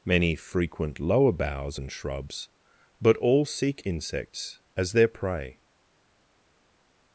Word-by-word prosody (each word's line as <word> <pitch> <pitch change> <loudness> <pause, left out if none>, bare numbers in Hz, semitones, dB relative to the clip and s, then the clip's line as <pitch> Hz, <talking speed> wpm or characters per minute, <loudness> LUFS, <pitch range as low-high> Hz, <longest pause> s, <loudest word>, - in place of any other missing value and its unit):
Many 85 -3 +4
frequent 80 -3 -4
lower - - +5
boughs 70 -1 -5
and 65 -1 -9
shrubs, 70 0 -8 0.5
but 110 0 +7
all 135 +5 +4
seek 140 0 -2
insects 85 -6 -6 0.2
as 90 -1 -1
their 115 0 +7
prey. 90 - -6
85 Hz, 110 wpm, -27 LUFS, 70-110 Hz, 0.5 s, but